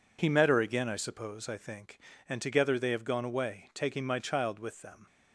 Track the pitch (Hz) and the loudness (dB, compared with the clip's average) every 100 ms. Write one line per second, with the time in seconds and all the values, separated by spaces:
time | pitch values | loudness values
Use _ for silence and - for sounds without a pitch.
0 | _ - 165 147 156 123 110 123 123 101 | _ 0 4 6 8 6 4 0 -2 -4
1 | - - 110 107 110 110 - 104 104 - | -8 -8 -12 -10 -10 -10 -10 -12 -14 -20
2 | - - - 127 139 139 139 127 123 117 | -20 -20 -8 -6 2 4 4 2 0 -2
3 | 117 123 120 123 123 101 - - 143 139 | -2 -4 -2 -4 -4 -6 -16 -6 -4 -4
4 | 131 127 - 143 117 104 113 - - - | -4 -4 -2 -2 -2 -4 -12 -12 -20 -20
5 | 107 _ _ | -20 _ _